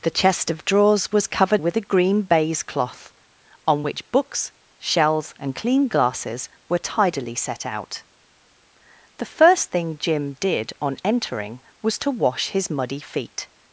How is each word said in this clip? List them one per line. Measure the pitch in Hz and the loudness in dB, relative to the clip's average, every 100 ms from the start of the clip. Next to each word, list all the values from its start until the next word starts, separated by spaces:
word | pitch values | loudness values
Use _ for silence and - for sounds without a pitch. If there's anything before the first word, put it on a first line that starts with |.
The | 165 | -2
chest | - 185 180 - | 2 2 2 -4
of | 160 | -4
drawers | - 202 208 208 - | 0 4 4 4 2
was | 208 - | -2 -2
covered | - 185 208 | 0 2 4
with | 160 220 | 2 -2
a | |
green | 202 190 180 208 | 0 2 2 2
baize | 190 165 160 160 | 2 2 2 -4
cloth, | - 147 123 - - _ _ _ _ _ - | -4 -4 -4 -6 -20 _ _ _ _ _ 0
on | 147 | 0
which | 147 - - | 0 -6 0
books, | 277 - - - _ _ _ | 0 0 -8 -10 _ _ _
shells, | - 175 156 156 151 - | -2 2 4 2 -4 -8
and | 139 | -6
clean | 131 233 262 269 | -4 0 2 2
glasses | 151 123 127 - 123 - _ _ | 2 2 0 -8 -8 -10 _ _
were | 175 | -4
tidily | - - 190 147 120 | -2 0 0 0 -6
set | 117 - 117 123 | -8 -8 -8 -8
out. | 107 - - _ _ _ _ _ _ _ _ _ - _ - | -8 -10 -14 _ _ _ _ _ _ _ _ _ -20 _ -12
The | 240 | -12
first | - 330 370 - | 6 6 6 0
thing | 180 165 156 | -2 -2 -4
Jim | - 156 143 135 | -2 0 -2 -4
did | 190 139 110 - | -2 -2 -4 -4
on | 143 139 | -4 -2
entering | 196 240 - 117 104 127 _ _ | -2 -2 -2 -8 -8 -12 _ _
was | 220 - | -4 -2
to | 285 | -4
wash | 247 139 - - | 0 0 0 -4
his | 196 185 | -4 -2
muddy | 143 127 139 | -4 -4 -6
feet. | - 143 120 - - _ _ | -6 -8 -8 -12 -16 _ _